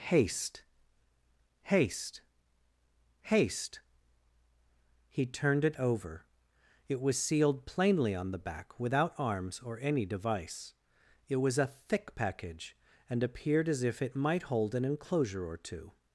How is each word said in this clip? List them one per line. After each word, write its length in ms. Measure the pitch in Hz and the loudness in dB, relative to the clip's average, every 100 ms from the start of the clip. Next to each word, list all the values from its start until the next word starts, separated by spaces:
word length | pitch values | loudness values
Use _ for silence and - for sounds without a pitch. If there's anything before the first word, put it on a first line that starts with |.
| - | 4
Haste. 540 | 170 98 - - - _ _ _ _ _ _ _ _ _ _ | 4 4 0 -8 -12 _ _ _ _ _ _ _ _ _ _
Haste. 580 | - 196 110 - - - _ _ _ _ _ _ _ _ _ _ | 0 2 2 -2 -12 -14 _ _ _ _ _ _ _ _ _ _
Haste." 580 | - 214 110 - - - _ _ _ _ _ _ _ _ _ _ _ _ _ | 2 4 4 0 -10 -14 _ _ _ _ _ _ _ _ _ _ _ _ _
He 180 | - | -4
turned 380 | 123 - 143 143 | -4 0 2 4
it 160 | 151 147 | 2 2
over; 460 | 127 113 87 80 _ _ _ _ _ _ - | 0 0 -4 -14 _ _ _ _ _ _ -6
it 100 | 131 | 0
was 180 | 135 131 | 0 0
sealed 480 | - 151 147 135 | 0 4 4 2
plainly 480 | - - 196 190 113 | -4 2 4 4 4
on 180 | 92 92 | 0 -2
the 60 | 92 | -6
back 400 | 87 78 - - | -8 -10 -14 -6
without 340 | 120 139 165 - | 0 2 2 0
arms 420 | 127 98 92 - | -2 -2 -4 -8
or 200 | 123 113 | -10 -6
any 260 | 139 147 | -2 0
device; 680 | 95 98 110 104 80 - - _ _ _ _ _ _ | 0 -2 0 -2 -4 -14 -16 _ _ _ _ _ _
it 80 | 131 | 0
was 200 | 135 127 | 2 2
a 100 | 131 | 0
thick 480 | - - 208 - | -4 -2 -2 -2
package, 600 | - 104 - 87 82 - _ _ _ _ | -2 -2 -2 -12 -12 -16 _ _ _ _
and 140 | 120 | -2
appeared 460 | 123 - 151 151 165 | -2 -2 0 2 2
as 140 | 139 | 0
if 180 | 123 110 | 0 -2
it 140 | 131 | -4
might 280 | 135 147 175 | 0 0 0
hold 320 | - 117 107 | 0 0 0
an 80 | 123 | 0
enclosure 640 | 131 147 - 175 117 95 85 | 0 -2 0 0 0 -2 -6
or 80 | 82 | -8
two. 360 | - 82 80 _ _ | -10 -12 -12 _ _